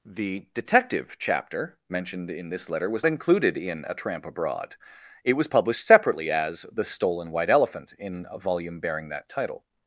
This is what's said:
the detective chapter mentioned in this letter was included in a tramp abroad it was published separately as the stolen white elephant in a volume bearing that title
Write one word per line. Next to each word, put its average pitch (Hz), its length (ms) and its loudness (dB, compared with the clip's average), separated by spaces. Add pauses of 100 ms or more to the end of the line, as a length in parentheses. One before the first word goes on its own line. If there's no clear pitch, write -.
the 98 520 -6
detective 156 640 2
chapter 90 580 -2 (100)
mentioned 90 440 -6
in 85 180 -8
this 90 200 -6
letter 82 200 -2
was 110 160 -2
included 156 500 4
in 85 320 -6
a 90 60 -6
tramp 82 320 -8
abroad 78 500 -4 (480)
it 127 100 4
was 151 140 2
published 113 400 2
separately 80 460 6
as 78 400 -2
the - 120 -2
stolen 87 460 -2
white 82 200 0
elephant - 480 2
in 90 340 -10
a - 60 -12
volume 87 420 -4
bearing 78 300 -4
that 73 180 -8
title - 360 -6 (220)